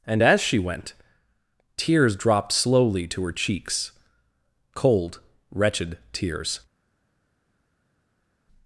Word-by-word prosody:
And 110 0 +1
as 205 - +7
she 140 - +1
went 90 -3 -5 0.8
tears 145 -9 +3
dropped 100 0 +1
slowly 115 -8 +3
to 95 +2 -6
her 85 - -4
cheeks - - -3 0.8
cold, 85 0 +1 0.3
wretched 100 -4 -2
tears. - - -4
105 Hz, 90 wpm, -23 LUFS, 90-120 Hz, 0.8 s, as